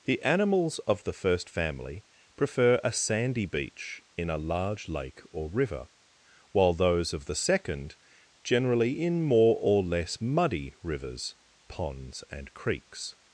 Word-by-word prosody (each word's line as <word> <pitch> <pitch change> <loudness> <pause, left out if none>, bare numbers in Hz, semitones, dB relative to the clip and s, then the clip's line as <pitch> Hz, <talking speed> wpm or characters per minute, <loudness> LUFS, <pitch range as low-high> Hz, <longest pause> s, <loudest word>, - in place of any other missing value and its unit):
The 130 - +1
animals 180 -2 +3
of - - 0
the - - -4
first 90 0 0
family 70 -5 -5 0.3
prefer 125 -3 +4
a 125 - 0
sandy 115 +1 +1
beach 70 -7 -6
in 85 -1 -4
a 80 - -1
large 90 +7 -3
lake 70 -6 -7
or 80 -1 -7
river, 130 +5 -2 0.6
while 90 -2 +6
those 85 -1 +2
of 80 -5 -7
the - - -5
second 70 +1 0 0.5
generally 120 +3 +2
in 170 0 +1
more 115 -6 +6
or 100 -1 +4
less 85 +3 -3
muddy 130 - 0
rivers, - - -6 0.3
ponds 65 -2 -8
and 70 -2 -12
creeks. - - -6
95 Hz, 140 wpm, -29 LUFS, 80-125 Hz, 0.6 s, while